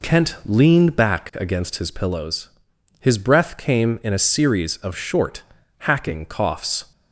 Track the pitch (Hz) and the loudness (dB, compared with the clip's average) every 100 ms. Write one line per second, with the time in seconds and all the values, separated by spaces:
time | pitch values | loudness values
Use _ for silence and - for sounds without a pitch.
0 | - 165 160 - - 104 151 170 170 143 | 2 2 2 -4 -2 4 6 6 4 4
1 | 110 87 - - 92 90 90 - 87 - | 0 0 -6 -8 -4 -4 -4 -6 -8 -4
2 | 95 87 78 - - _ _ _ _ _ | -4 -4 -6 -10 -12 _ _ _ _ _
3 | 131 113 101 151 170 - - 120 113 113 | 0 0 4 4 2 -6 -2 2 0 -2
4 | 110 98 - - 147 104 80 - 95 90 | -2 -2 0 2 2 2 -2 -6 -8 -8
5 | - 175 98 - _ - _ _ - 139 | -4 -2 -2 -6 _ -20 _ _ -4 -2
6 | - 80 78 - 98 76 - - - _ | -4 -8 -10 -4 -2 -2 -8 -10 -10 _
7 | _ | _